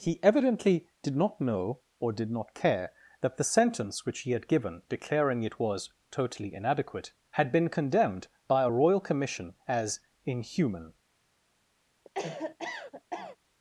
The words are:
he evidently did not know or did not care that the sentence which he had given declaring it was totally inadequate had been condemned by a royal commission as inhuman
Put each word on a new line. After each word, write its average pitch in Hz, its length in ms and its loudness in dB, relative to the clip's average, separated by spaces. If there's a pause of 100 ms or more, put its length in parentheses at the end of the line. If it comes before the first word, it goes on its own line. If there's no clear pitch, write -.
he 170 200 0
evidently 214 640 4 (160)
did 143 120 -2
not 180 240 0
know 110 420 -2 (180)
or 120 120 0
did 110 200 -4
not 113 240 -6
care 101 360 0 (280)
that - 180 -2
the 185 60 -2
sentence - 600 0
which - 180 -6
he 123 100 -4
had 117 160 -2
given 101 420 0
declaring 131 540 0
it 107 160 -6
was 104 340 -2 (160)
totally 110 460 -4
inadequate 120 580 -4 (200)
had 147 180 2
been 165 180 2
condemned 139 580 0 (200)
by 135 160 4
a 120 80 4
royal 165 320 4
commission 139 540 -4 (120)
as 113 320 -2 (240)
inhuman 117 680 -2 (2750)